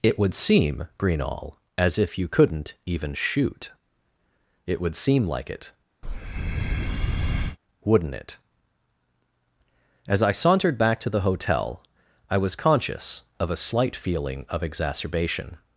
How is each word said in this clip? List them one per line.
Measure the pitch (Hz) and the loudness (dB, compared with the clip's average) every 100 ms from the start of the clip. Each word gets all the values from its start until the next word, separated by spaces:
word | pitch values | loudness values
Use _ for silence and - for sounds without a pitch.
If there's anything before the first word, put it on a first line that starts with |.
"It | 107 - | 2 2
would | 98 | 2
seem, | - - 208 73 67 - - | 4 4 4 4 -2 -8 -2
Greenall, | 95 78 65 60 69 _ _ - | 0 0 -2 -6 -12 _ _ 0
as | 90 - | 2 2
if | 95 - | 0 -2
you | 87 | -2
couldn't | - - 80 73 - - | 4 4 4 -8 -10 -6
even | 82 73 | -4 -4
shoot." | 69 - 143 117 - - - _ _ _ _ _ _ _ _ | -4 -2 0 -2 -4 -12 -14 _ _ _ _ _ _ _ _
"It | - 90 | -6 -2
would | 87 | -2
seem | 80 - 139 95 | 0 2 2 2
like | 64 - | -2 -6
it, | - - _ _ _ - - - - - - - - - - - - - - - - _ _ | -12 -14 _ _ _ -8 -8 -8 -6 -4 -4 -2 -4 -4 -2 -2 0 0 0 -2 -6 _ _
wouldn't | 104 107 78 62 | 2 2 2 -6
it." | - - _ _ _ _ _ _ _ _ _ _ _ _ _ _ _ _ - | -12 -18 _ _ _ _ _ _ _ _ _ _ _ _ _ _ _ _ -2
As | 101 | 2
I | 107 | 4
sauntered | 104 165 190 185 117 | 4 4 4 2 4
back | 113 113 | 2 2
to | 113 | 0
the | 104 | 0
hotel | 95 92 - 69 53 - _ _ _ _ _ | 0 0 0 0 0 -8 _ _ _ _ _
I | 98 | 0
was | 95 - | 0 0
conscious | 160 147 - - - - _ _ | 2 2 0 -4 -4 -6 _ _
of | 85 | -2
a | 82 | 0
slight | - 117 127 - | 0 2 0 -2
feeling | 95 85 71 67 64 | -4 -2 -4 -6 -6
of | 85 | -6
exacerbation. | 82 - 78 - - 98 85 - - 82 _ | -4 -4 -4 -4 -4 -2 -2 -4 -8 -16 _